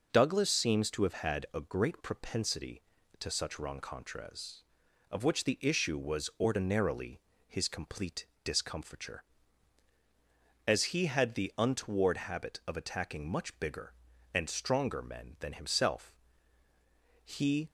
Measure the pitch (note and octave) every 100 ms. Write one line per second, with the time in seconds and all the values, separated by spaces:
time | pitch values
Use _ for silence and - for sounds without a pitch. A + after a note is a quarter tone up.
0 | _ A2+ C#3+ G3 - - A#2+ G#2+ G#2+ -
1 | F#2+ - D#2+ D2+ - D#2+ D2 F#2 B2+ -
2 | - G#2 - A#2 G#2+ - B1+ A#1 _ _
3 | _ - E2 - D#2 - C#2+ C#2 - C2
4 | B1 - - - - - _ _ _ _
5 | _ G2+ C3 E3 - - C3+ D#3 - D2
6 | C#2 D#2 - _ F#2+ G#2 F#2 G#2 F#2+ B1
7 | B1 B1+ _ _ _ F#2+ - - D#2 -
8 | F#2 - - _ - - - D#2 - -
9 | - - _ _ _ _ _ _ _ _
10 | _ _ _ _ _ _ - G#2+ - F3
11 | F3+ C3+ A#2+ A2+ F#2+ - A#2+ C3 - G2+
12 | F#2+ E2+ - F2 - - - E2 - F#2+
13 | F2 E2 D2+ B2+ - - D2+ D2 - -
14 | - - - F#2 D#2+ - - C3 C3+ C#2+
15 | B1 A#1+ B1 C#2 D2+ D2 D2 - A#2 C2
16 | - _ _ _ _ _ _ _ _ _
17 | _ _ - - C#3+ D3 D#3